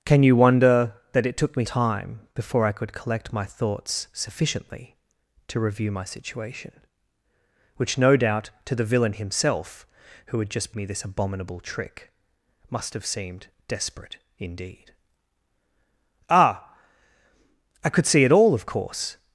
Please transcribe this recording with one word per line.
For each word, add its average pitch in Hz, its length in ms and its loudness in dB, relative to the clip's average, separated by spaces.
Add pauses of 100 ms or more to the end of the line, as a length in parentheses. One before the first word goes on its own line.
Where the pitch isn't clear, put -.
Can 143 180 6
you 131 120 8
wonder 123 600 6 (180)
that 120 120 2
it 123 120 -4
took - 180 -2
me 120 100 0
time 110 580 -2 (140)
before 117 320 0
I 104 60 0
could 107 200 -8
collect - 400 -8
my 104 120 -4
thoughts - 680 -6
sufficiently - 840 -8 (520)
to - 120 -6
review 107 320 -2
my 95 120 -6
situation, - 680 -14 (1040)
which - 220 -4
no 135 180 6
doubt 107 340 -2 (160)
to - 80 -4
the 117 100 -2
villain 113 300 0
himself 98 720 -4 (400)
who 120 120 -4
had 107 120 -4
just - 240 -6
me 104 100 -6
this 98 200 -8
abominable 95 560 -6
trick - 500 -12 (600)
must - 240 -8
have 107 120 -8
seemed 92 420 -10 (200)
desperate - 480 -10 (220)
indeed? 90 540 -12 (1400)
Ah! 156 340 4 (1200)
I - 40 -2
could - 180 2
see 143 180 6
it 127 80 6
all, 208 200 6
of 113 140 -2
course! - 500 -8 (180)